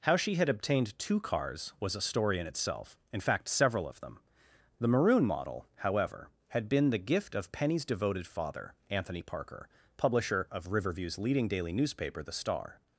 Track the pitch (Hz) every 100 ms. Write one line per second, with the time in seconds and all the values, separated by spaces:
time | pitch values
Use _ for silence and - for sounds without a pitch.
0 | - 170 - 175 156 110 - 139 113 -
1 | - 208 - 78 69 73 - - 98 101
2 | - 117 107 92 80 - - 58 - -
3 | _ 104 - 104 - - 135 113 73 -
4 | 62 57 _ _ _ _ _ _ 117 123
5 | 185 254 120 71 67 60 - - 101 101
6 | 90 - - _ _ 123 107 139 143 110
7 | 95 180 - 101 - - 147 165 - 101
8 | 104 92 87 - 78 71 50 - _ 98
9 | 90 87 - 82 67 - - _ _ -
10 | 139 123 - 98 92 98 85 104 95 87
11 | 85 - 110 139 110 95 85 95 143 -
12 | 78 82 76 - - 80 - - _